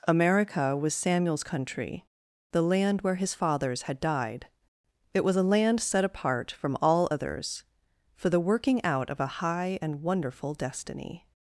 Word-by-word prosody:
America 170 -4 +4
was 150 +1 0
Samuel's 175 -4 +1
country, 130 -1 -6 0.5
the 170 - +3
land 195 +3 +2
where 185 -1 +1
his 190 0 -1
fathers 140 -6 -1
had 140 -2 -6
died. 125 -7 -2 0.7
It - - +3
was 190 0 +3
a 190 - +4
land 220 +4 +4
set 195 -3 +2
apart 130 -10 -2
from 140 -3 -4
all 165 +3 +5
others, 150 -2 -4 0.5
for 185 - -1
the 175 -1 +4
working 230 +6 +2
out 130 -2 0
of 140 - -7
a 135 - 0
high 180 +5 -3
and 155 -1 -5
wonderful 145 -6 -2
destiny. 130 -2 -8
170 Hz, 155 wpm, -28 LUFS, 140-190 Hz, 0.7 s, all